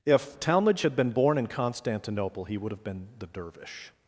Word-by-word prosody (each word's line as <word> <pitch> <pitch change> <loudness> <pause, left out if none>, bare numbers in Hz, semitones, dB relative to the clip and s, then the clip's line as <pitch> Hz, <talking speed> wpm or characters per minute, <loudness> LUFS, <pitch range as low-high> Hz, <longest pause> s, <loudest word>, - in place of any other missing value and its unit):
If 140 -1 +3
Talmage 185 +7 +3
had 155 -5 +1
been 130 -3 +2
born 135 +5 +4
in 125 -4 -1
Constantinople 110 -6 -4
he 105 +1 -6
would 105 +2 -7
have 105 0 -11
been 95 -1 -10
the 95 - -12
dervish. 85 -1 -13
120 Hz, 190 wpm, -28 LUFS, 105-140 Hz, -, born